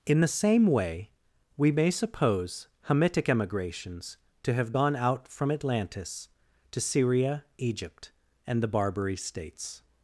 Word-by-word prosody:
In 150 +2 +5
the 165 - +6
same 220 +6 +5
way 105 - +1 0.5
we 150 +1 +5
may 155 +4 +3
suppose 105 - -1 0.2
Hamitic 155 +1 +3
emigrations 95 -6 -3 0.3
to 125 - +1
have 120 -2 -1
gone 145 +3 +2
out 125 0 -1
from 140 0 -3
Atlantis 110 - -4 0.4
to - - -4
Syria, 135 +2 +2
Egypt, 105 -9 -6 0.3
and 120 -2 -1
the 115 - +1
Barbary 100 -2 -1
States. 90 - -9
125 Hz, 130 wpm, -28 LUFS, 100-145 Hz, 0.5 s, the